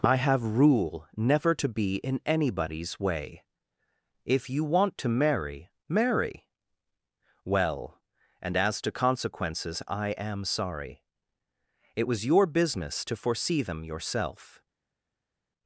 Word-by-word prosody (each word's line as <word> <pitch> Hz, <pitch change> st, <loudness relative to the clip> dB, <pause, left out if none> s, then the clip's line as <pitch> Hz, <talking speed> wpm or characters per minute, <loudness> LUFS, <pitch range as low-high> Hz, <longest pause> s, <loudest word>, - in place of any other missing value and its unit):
I 130 Hz, -, +6 dB
have 130 Hz, -4 st, +2 dB
rule 125 Hz, -, +4 dB
never 150 Hz, +9 st, +3 dB
to 140 Hz, -3 st, -1 dB
be 105 Hz, -4 st, -1 dB
in 130 Hz, +3 st, -3 dB
anybody's 90 Hz, -, -1 dB
way. 90 Hz, -7 st, -3 dB, 0.8 s
If 130 Hz, 0 st, +1 dB
you 140 Hz, +4 st, -1 dB
want 180 Hz, +5 st, +2 dB
to 120 Hz, -, -1 dB
marry 115 Hz, -, 0 dB, 0.2 s
marry! 225 Hz, +7 st, +1 dB, 1.0 s
Well, -, -, -1 dB, 0.4 s
and 90 Hz, 0 st, -4 dB
as 100 Hz, +3 st, +2 dB
to -, -, -2 dB
consequences 90 Hz, -10 st, -2 dB
I 105 Hz, +1 st, -2 dB
am 100 Hz, -1 st, -5 dB
sorry. 90 Hz, -8 st, -4 dB, 0.9 s
It 115 Hz, +2 st, 0 dB
was 120 Hz, -2 st, -1 dB
your 190 Hz, +6 st, +7 dB
business 150 Hz, -, 0 dB
to -, -, -3 dB
foresee 130 Hz, +5 st, 0 dB
them 80 Hz, -5 st, -7 dB
yourself. 80 Hz, 0 st, -5 dB
115 Hz, 120 wpm, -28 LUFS, 90-145 Hz, 1.0 s, your